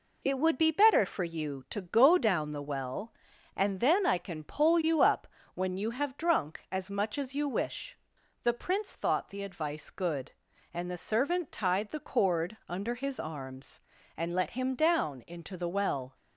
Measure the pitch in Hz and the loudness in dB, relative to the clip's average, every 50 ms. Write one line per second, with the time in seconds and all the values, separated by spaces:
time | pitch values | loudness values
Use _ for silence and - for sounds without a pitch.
0 | _ _ _ _ _ 262 277 254 285 320 285 - 320 320 311 - 415 440 392 262 | _ _ _ _ _ -2 0 2 2 0 2 2 0 0 4 6 6 6 6 4
1 | 190 - - - 175 170 165 160 156 147 139 135 - _ - 214 180 - - 220 | 2 2 -2 -4 -4 -2 -2 -4 -2 -2 -4 -6 -8 _ -8 -8 -8 0 4 6
2 | 254 302 359 339 247 214 185 160 151 151 151 147 147 147 143 135 131 127 127 156 | 6 8 6 4 4 2 0 0 -2 -4 -4 -6 -4 -2 -2 -2 -2 -2 -4 -6
3 | 220 - _ _ _ _ - - _ _ _ - 196 208 196 180 226 269 339 415 | -6 -8 _ _ _ _ -20 -20 _ _ _ 0 0 0 0 2 2 4 4 4
4 | 392 - 190 180 - - 165 156 156 - - - 302 320 339 339 311 311 330 311 | 4 2 2 0 -2 -6 -8 -8 -8 -10 0 4 4 4 4 4 2 2 4 6
5 | 262 160 131 - - - _ _ - _ _ - 185 190 185 190 202 226 233 254 | 4 4 4 2 -6 -20 _ _ -20 _ _ -4 -2 -2 -2 -2 -4 -4 -2 -2
6 | 285 269 254 - - 349 311 196 143 156 - - - _ 190 190 180 - 202 202 | -4 -4 -4 -2 0 2 2 2 0 -4 -12 -16 -10 _ -4 -4 -4 -2 -2 -2
7 | 208 220 - 285 277 254 - 285 294 285 247 196 139 127 - - - - - _ | -2 -2 -2 -4 -4 -4 -2 -4 -2 0 0 -2 -2 -2 -4 -10 -12 -12 -16 _
8 | _ _ _ _ _ _ _ _ _ 240 240 240 - - 370 415 - - - - | _ _ _ _ _ _ _ _ _ -2 -2 0 -2 -2 -2 -2 -2 -6 -10 -2
9 | - 180 156 143 - - - 202 196 196 180 - 160 147 147 156 - - _ - | 0 2 2 0 0 -6 -8 -8 -8 -8 -6 -4 -4 -4 -4 -6 -10 -14 _ -2
10 | 190 175 151 139 131 - _ _ _ _ _ _ _ _ - 170 180 180 180 175 | 0 0 0 -2 -4 -8 _ _ _ _ _ _ _ _ -6 -4 -4 -4 -4 -6
11 | - - 214 220 277 277 349 359 320 _ - - 214 185 180 196 214 - - 302 | -4 -2 0 0 2 2 0 -2 -2 _ -6 -2 0 2 2 0 -2 -4 -6 -8
12 | _ - - 247 202 185 175 165 165 190 214 - _ - 175 190 202 233 240 - | _ -2 0 2 2 4 2 0 -2 -4 -6 -16 _ -6 -6 -4 -2 -4 -4 -2
13 | 277 277 262 - - 160 160 143 131 131 131 131 - - - - _ _ _ _ | -4 -4 -4 -4 -6 -6 -4 -6 -6 -8 -8 -12 -14 -16 -20 -20 _ _ _ _
14 | _ _ _ - 170 175 175 180 175 - - 247 254 262 262 - 311 330 349 285 | _ _ _ -6 -4 -2 0 0 -2 -2 -2 -4 -2 -2 0 2 2 2 2 2
15 | 185 151 139 127 104 - 170 170 160 - 196 165 175 170 180 196 202 185 151 135 | 0 -2 -6 -10 -12 -10 -12 -10 -8 -10 -6 -4 -2 -2 0 0 0 0 0 -2
16 | 127 131 _ _ _ _ _ | -4 -8 _ _ _ _ _